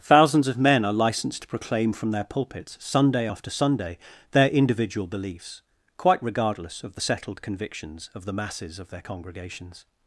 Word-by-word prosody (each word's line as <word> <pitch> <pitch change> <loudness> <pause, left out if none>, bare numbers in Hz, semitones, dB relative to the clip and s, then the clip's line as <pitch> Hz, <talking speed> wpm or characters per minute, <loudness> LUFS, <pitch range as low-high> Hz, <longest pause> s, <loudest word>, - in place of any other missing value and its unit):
Thousands 150 -1 +7
of 130 -2 -2
men 135 -2 +6
are 100 0 -1
licensed 115 -1 -1
to - - -17
proclaim 110 -1 -2
from 110 +2 -5
their 105 -1 -2
pulpits, 130 +5 -7
Sunday 135 -5 +2
after 100 -4 -8
Sunday, 130 -13 -1 0.3
their 135 -1 +6
individual 115 -9 +1
beliefs, 95 -2 -10 0.3
quite 185 -5 +3
regardless 110 -7 -4
of - - -12
the - - -10
settled - - -4
convictions 90 -6 -9
of 95 - -14
the 105 - -7
masses 95 -3 -8
of 90 -2 -15
their 90 -1 -14
congregations. 90 -1 -13
105 Hz, 165 wpm, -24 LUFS, 95-135 Hz, 0.3 s, Thousands